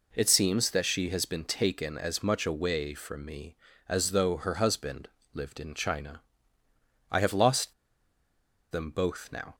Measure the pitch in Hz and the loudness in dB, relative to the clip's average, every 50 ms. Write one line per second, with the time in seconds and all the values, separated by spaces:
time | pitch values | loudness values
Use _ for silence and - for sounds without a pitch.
0 | _ _ - - 110 - - - 104 92 92 117 113 - - 92 87 - - 101 | _ _ -2 0 4 6 6 6 6 4 2 2 0 2 0 0 0 2 0 0
1 | 92 87 92 90 - - 90 82 78 - - - - 95 87 - 80 76 76 71 | 0 -2 -2 -2 -2 -2 -4 -6 -4 -6 -2 2 2 2 2 0 -6 -6 -6 -6
2 | - 85 82 - - 101 107 - - 92 80 76 87 87 85 78 73 73 71 - | -4 -4 -4 -2 0 0 0 0 0 -4 -2 0 0 0 0 0 -2 -4 -8 -12
3 | - - - 73 71 76 76 71 73 76 - _ _ - - _ _ - 92 95 | -10 -10 -10 -10 -8 -10 -10 -10 -12 -14 -16 _ _ -20 -20 _ _ -2 0 0
4 | 87 - 95 98 95 90 87 78 - 95 85 87 110 110 - - - 73 67 67 | 0 2 4 4 4 4 0 0 -2 -2 0 2 2 2 2 0 -4 -8 -8 -8
5 | - - _ _ _ _ _ 73 71 - - - - 78 73 - - 95 82 73 | -14 -18 _ _ _ _ _ -8 -8 -8 -8 -12 -10 -10 -8 -4 -2 -2 -2 -4
6 | 71 71 76 - _ _ _ _ _ _ _ _ _ _ _ _ _ _ _ _ | -6 -12 -14 -18 _ _ _ _ _ _ _ _ _ _ _ _ _ _ _ _
7 | _ _ - 92 101 98 104 98 110 127 135 - - - _ _ _ _ _ _ | _ _ 0 2 2 2 4 6 6 6 6 4 -4 -4 _ _ _ _ _ _
8 | _ _ _ _ _ _ _ _ _ _ _ _ _ _ - 85 80 78 73 - | _ _ _ _ _ _ _ _ _ _ _ _ _ _ -6 -4 -4 -4 -2 0
9 | 92 90 - - - - - - - - - | 0 0 -2 -6 -14 -12 -12 -12 -12 -12 -14